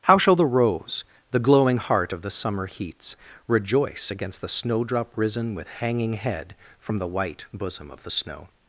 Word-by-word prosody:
How 190 Hz, +2 st, +10 dB
shall 195 Hz, -1 st, +7 dB
the 175 Hz, -3 st, +5 dB
rose, 125 Hz, -3 st, +1 dB, 0.3 s
the 125 Hz, -, +2 dB
glowing 130 Hz, 0 st, +6 dB
heart 95 Hz, -5 st, 0 dB
of 90 Hz, -, -8 dB
the 100 Hz, -, -6 dB
summer 100 Hz, -2 st, -1 dB
heats, -, -, -9 dB, 0.3 s
rejoice 115 Hz, +5 st, +1 dB
against -, -, -7 dB
the -, -, -6 dB
snowdrop 120 Hz, 0 st, 0 dB
risen 110 Hz, 0 st, -1 dB
with -, -, -10 dB
hanging 115 Hz, -1 st, -3 dB
head 105 Hz, -, -5 dB, 0.2 s
from 110 Hz, -1 st, -4 dB
the 90 Hz, -, -4 dB
white 95 Hz, +2 st, -4 dB
bosom 75 Hz, -, -8 dB
of 65 Hz, -, -18 dB
the -, -, -7 dB
snow? -, -, -2 dB
115 Hz, 180 wpm, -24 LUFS, 100-125 Hz, 0.3 s, How